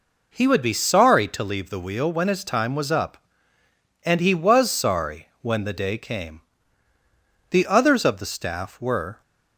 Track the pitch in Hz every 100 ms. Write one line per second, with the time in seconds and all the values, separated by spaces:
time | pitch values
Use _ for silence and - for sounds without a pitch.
0 | _ _ _ - 262 240 120 107 - 185
1 | 254 185 101 - 101 101 92 98 90 104
2 | 156 165 185 185 - 117 117 143 143 156
3 | 92 _ _ _ _ _ _ _ _ _
4 | 165 170 175 180 180 247 247 - 110 87
5 | 78 78 - _ 117 113 104 95 98 113
6 | - 110 82 78 _ _ _ _ _ _
7 | _ _ _ _ _ 185 - 208 277 269
8 | 135 98 98 - 92 85 95 - 123 117
9 | 82 110 _ _ _